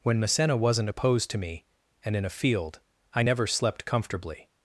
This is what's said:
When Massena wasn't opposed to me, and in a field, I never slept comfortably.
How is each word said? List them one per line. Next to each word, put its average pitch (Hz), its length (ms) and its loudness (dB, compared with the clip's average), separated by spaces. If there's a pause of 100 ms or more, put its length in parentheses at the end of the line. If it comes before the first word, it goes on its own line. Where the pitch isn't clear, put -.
When 117 160 2
Massena 135 380 2
wasn't 113 320 2
opposed 123 440 0
to 113 80 -4
me, 82 260 -8 (400)
and 107 100 -2
in 101 100 0
a 92 40 -4
field, 98 500 0 (340)
I 117 120 2
never 120 260 2
slept - 380 -2
comfortably. 95 640 -4 (140)